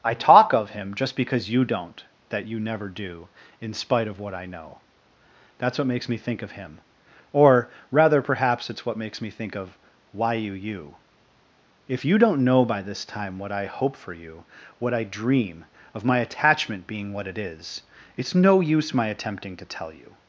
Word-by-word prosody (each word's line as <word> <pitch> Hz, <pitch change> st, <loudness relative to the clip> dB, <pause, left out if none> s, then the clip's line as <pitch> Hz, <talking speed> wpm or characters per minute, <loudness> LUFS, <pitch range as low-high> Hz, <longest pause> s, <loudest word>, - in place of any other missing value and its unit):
"I -, -, +1 dB
talk -, -, +9 dB
of 105 Hz, -1 st, +1 dB
him 100 Hz, -2 st, -9 dB
just 135 Hz, +3 st, -3 dB
because 125 Hz, -3 st, -2 dB
you 125 Hz, +3 st, +3 dB
don't. 85 Hz, -7 st, -6 dB, 0.3 s
That -, -, -5 dB
you 115 Hz, 0 st, -7 dB
never 110 Hz, -1 st, -6 dB
do, 90 Hz, -3 st, -12 dB, 0.3 s
in 110 Hz, -1 st, -9 dB
spite 115 Hz, -1 st, -1 dB
of 105 Hz, -2 st, -11 dB
what 100 Hz, -1 st, -9 dB
I 90 Hz, 0 st, -9 dB
know 85 Hz, -4 st, -15 dB, 0.8 s
that's 125 Hz, 0 st, -2 dB
what 145 Hz, -, 0 dB
makes 125 Hz, 0 st, -3 dB
me 120 Hz, -, -2 dB
think 115 Hz, 0 st, -6 dB
of -, -, -11 dB
him. -, -, -16 dB, 0.5 s
Or 135 Hz, -4 st, +7 dB, 0.2 s
rather 150 Hz, 0 st, +6 dB
perhaps 130 Hz, -3 st, 0 dB
it's -, -, -10 dB
what 115 Hz, -2 st, -5 dB
makes 110 Hz, 0 st, -8 dB
me 110 Hz, -, -7 dB
think 105 Hz, 0 st, -10 dB
of 95 Hz, -3 st, -10 dB, 0.3 s
why 115 Hz, +3 st, -1 dB
you 110 Hz, -3 st, -4 dB
YOU. 95 Hz, -6 st, -10 dB, 0.9 s
If 130 Hz, -1 st, -5 dB
you 175 Hz, +10 st, +4 dB
don't 215 Hz, -, +4 dB
know 130 Hz, 0 st, +5 dB
by 115 Hz, -4 st, -3 dB
this 100 Hz, +1 st, -9 dB
time 100 Hz, -3 st, -9 dB
what 100 Hz, +1 st, -9 dB
I 100 Hz, -1 st, -4 dB
hope 135 Hz, +6 st, -3 dB
for 90 Hz, -, -14 dB
you, 85 Hz, 0 st, -18 dB, 0.3 s
what 120 Hz, 0 st, -2 dB
I 115 Hz, -1 st, -1 dB
dream 105 Hz, -5 st, -2 dB, 0.3 s
of 110 Hz, +1 st, -10 dB
my 125 Hz, -1 st, +4 dB
attachment 120 Hz, -, +1 dB
being 100 Hz, -1 st, -8 dB
what 100 Hz, -1 st, -8 dB
it 95 Hz, -, -10 dB
is 85 Hz, -5 st, -9 dB, 0.3 s
it's 125 Hz, +5 st, -5 dB
no 190 Hz, +1 st, +7 dB
use 155 Hz, -3 st, +1 dB
my 115 Hz, -4 st, +1 dB
attempting 100 Hz, -3 st, -8 dB
to -, -, -15 dB
tell -, -, -10 dB
you." -, -, -24 dB
110 Hz, 200 wpm, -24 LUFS, 100-125 Hz, 0.9 s, talk